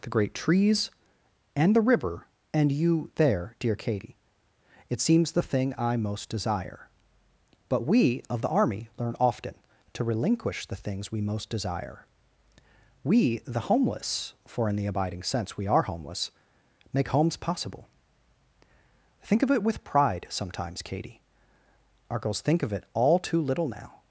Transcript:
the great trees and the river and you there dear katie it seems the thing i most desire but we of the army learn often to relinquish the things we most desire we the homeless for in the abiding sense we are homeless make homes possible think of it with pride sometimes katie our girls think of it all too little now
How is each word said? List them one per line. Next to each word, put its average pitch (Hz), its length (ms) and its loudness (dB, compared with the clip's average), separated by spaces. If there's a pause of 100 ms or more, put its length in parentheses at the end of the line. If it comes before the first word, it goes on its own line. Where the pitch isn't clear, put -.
the - 80 -10
great 104 240 2
trees 202 560 4 (640)
and 170 200 4
the 220 120 4
river 101 400 0 (260)
and 147 180 4
you 160 440 0
there 104 440 2
dear 113 160 0
katie - 420 -6 (720)
it - 100 -2
seems 165 340 4
the 175 100 0
thing 131 340 -2
i 120 180 0
most 104 320 -4
desire 104 640 -4 (800)
but 117 160 0
we 151 420 2
of 117 140 -2
the 123 80 -2
army 117 480 0
learn 117 220 -2
often - 360 0 (380)
to - 100 -6
relinquish 117 640 -2
the - 100 -6
things 98 360 -8
we 110 100 -2
most 104 280 -4
desire 95 580 -6 (960)
we 131 420 4
the 117 220 -4
homeless - 680 -2 (140)
for 113 200 -2
in 104 80 0
the 101 120 -2
abiding 92 340 -2
sense 110 340 -4
we 98 120 -4
are 131 160 4
homeless 82 480 -8 (640)
make 135 160 0
homes 160 280 2
possible - 500 -8 (1300)
think 220 220 2
of 254 80 0
it 247 120 2
with 220 200 -2
pride 120 460 2
sometimes 90 520 -8
katie 101 400 -10 (880)
our 120 80 -4
girls 107 240 -4
think 165 220 2
of 104 100 -4
it 95 200 -6
all 139 260 4
too 165 220 -2
little 143 260 -2
now 120 300 -12 (140)